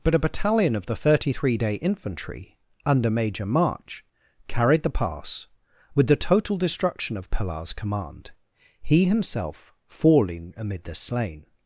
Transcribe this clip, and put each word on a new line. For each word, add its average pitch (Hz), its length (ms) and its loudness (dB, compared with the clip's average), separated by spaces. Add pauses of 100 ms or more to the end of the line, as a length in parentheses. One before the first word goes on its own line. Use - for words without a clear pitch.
But 160 120 2
a 160 40 4
battalion 190 560 2
of 101 120 -6
the 113 80 -4
thirty 151 340 2
three 123 300 0
day 107 180 0
Infantry, - 800 -6 (280)
under 127 240 4
Major 110 340 -2
March, 135 600 -2 (420)
carried 131 380 4
the - 60 0
pass, - 580 -4 (460)
with 139 120 4
the 143 80 6
total 202 420 0
destruction 175 600 -2
of 92 160 -2
Pilar's 82 420 -2
command, 101 580 -8 (480)
he 170 260 4
himself 180 680 -2 (140)
falling 92 720 2
amid 101 260 -8
the 82 100 -10
slain. 87 540 -6 (200)